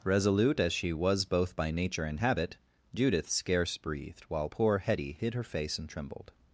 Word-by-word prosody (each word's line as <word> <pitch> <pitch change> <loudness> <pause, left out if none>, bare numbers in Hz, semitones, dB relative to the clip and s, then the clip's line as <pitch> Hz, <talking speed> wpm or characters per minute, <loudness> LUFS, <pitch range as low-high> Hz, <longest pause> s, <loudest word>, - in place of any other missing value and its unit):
Resolute 100 +7 +4
as 85 -1 +3
she 90 0 0
was 95 +4 +2
both 90 -1 0
by 80 - -1
nature 85 +1 -2
and 75 -1 -4
habit, - - +1 0.4
Judith - - +2
scarce 90 -1 +2
breathed, 75 -3 -8
while 75 -2 -2
poor 105 +5 +2
Hetty 70 -6 -1
hid 115 +6 -3
her 120 0 -3
face 75 -9 -3
and 80 - -9
trembled. 75 -2 -11
90 Hz, 185 wpm, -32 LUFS, 80-100 Hz, 0.4 s, Resolute